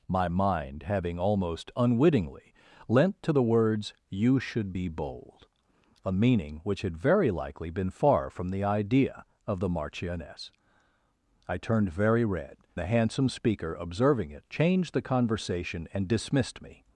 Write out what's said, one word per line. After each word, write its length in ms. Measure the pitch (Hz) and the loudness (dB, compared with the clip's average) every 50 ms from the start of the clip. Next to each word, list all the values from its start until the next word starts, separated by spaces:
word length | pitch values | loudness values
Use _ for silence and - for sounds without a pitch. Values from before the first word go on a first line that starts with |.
| _ | _
My 200 | - 92 92 92 | -2 0 0 0
mind 560 | 87 85 92 98 98 92 80 71 67 69 78 - | 0 2 2 2 2 0 -2 -4 -8 -10 -10 -4
having 360 | 82 101 98 85 87 87 87 | -2 -2 0 0 -2 -2 0
almost 520 | 90 104 107 98 92 85 82 80 - - - | 0 2 2 2 0 -2 -4 -6 -10 -8 -2
unwittingly 760 | 131 120 120 120 113 139 180 151 113 85 69 65 - - - _ _ - - - - - | 0 2 2 4 4 4 4 4 4 0 -2 -8 -16 -20 -20 _ _ -20 -20 -20 -20 -4
lent 340 | - 110 127 160 190 202 _ - | 2 4 4 4 4 2 _ -4
to 100 | - 151 | 2 2
the 100 | 139 123 | 4 4
words 500 | 113 113 117 113 110 110 107 101 - - _ _ _ | 4 4 4 4 4 2 0 -2 -8 -14 _ _ _
"You 300 | 95 98 110 123 135 131 | -2 2 4 4 4 4
should 340 | - - - 120 104 95 | 2 -2 -2 -2 -2 -2
be 160 | 87 92 90 | -4 -4 -4
bold" 600 | 90 80 78 76 67 64 64 - - _ _ - _ _ _ _ _ _ _ _ _ _ _ _ | -4 -4 -4 -6 -6 -8 -12 -16 -20 _ _ -20 _ _ _ _ _ _ _ _ _ _ _ _
a 80 | 95 92 | -2 2
meaning 480 | 95 113 127 127 104 76 76 76 78 - | 4 4 4 4 4 0 -4 -12 -8 -4
which 200 | 101 98 - - | -4 -4 -2 -4
had 140 | 95 82 | -6 -6
very 320 | 80 - 135 180 214 185 120 | -2 2 2 4 4 2 2
likely 420 | 92 76 67 71 - - 80 85 | 0 -2 -6 -8 -8 -10 -10 -6
been 200 | 80 101 95 92 | -4 -4 -4 -4
far 380 | - - - 147 123 85 67 67 | -2 2 4 4 4 4 2 -4
from 220 | - - 90 90 | -6 -6 -6 -4
the 120 | 95 98 98 | -2 -2 0
idea 600 | 101 104 107 104 101 127 139 131 - - - - _ _ _ _ | 0 0 0 0 2 2 2 2 2 -2 -10 -20 _ _ _ _
of 140 | - 104 90 | -6 -4 -2
the 100 | 101 92 | -2 -2
marchioness, 840 | 87 82 73 78 - - 98 87 87 85 82 - - - - - _ _ _ _ _ _ _ _ _ _ _ _ _ _ _ _ _ _ _ - | -2 -2 -4 -6 -8 -8 -8 -6 -6 -8 -10 -12 -16 -18 -20 -20 _ _ _ _ _ _ _ _ _ _ _ _ _ _ _ _ _ _ _ -6
I 80 | 90 | -6
turned 340 | 90 - - 110 110 104 92 | -6 -2 0 2 2 2 0
very 320 | 76 95 104 110 113 117 120 | 0 0 2 2 4 2 2
red, 340 | 107 92 80 69 - - _ _ _ _ 90 | 0 -2 -4 -6 -10 -16 _ _ _ _ -8
the 80 | 82 | -4
handsome 420 | 90 117 117 113 110 - - 135 123 | 0 2 2 2 2 0 0 -2 -2
speaker, 460 | - - - 127 104 - 87 80 - | -2 0 0 0 0 0 -4 -8 -8
observing 560 | - 90 87 87 95 123 143 151 113 87 71 | -8 -8 -10 -2 0 2 2 2 0 -2 -8
it, 180 | 73 71 _ _ | -10 -16 _ _
changed 460 | - - 147 175 185 185 175 - - | -2 0 2 2 2 0 0 -2 -4
the 80 | 135 | -6
conversation 840 | - - 131 127 123 107 110 101 - - 95 87 87 - - 87 80 - | -2 0 0 0 2 2 0 -2 -2 -4 -4 -4 -4 -6 -8 -8 -10 -6
and 160 | - 95 98 87 | -4 -4 0 2
dismissed 540 | 120 107 - - - 139 120 - - - | 0 0 0 0 0 0 0 0 -6 -16
me. 220 | - - - _ _ _ _ | -20 -20 -20 _ _ _ _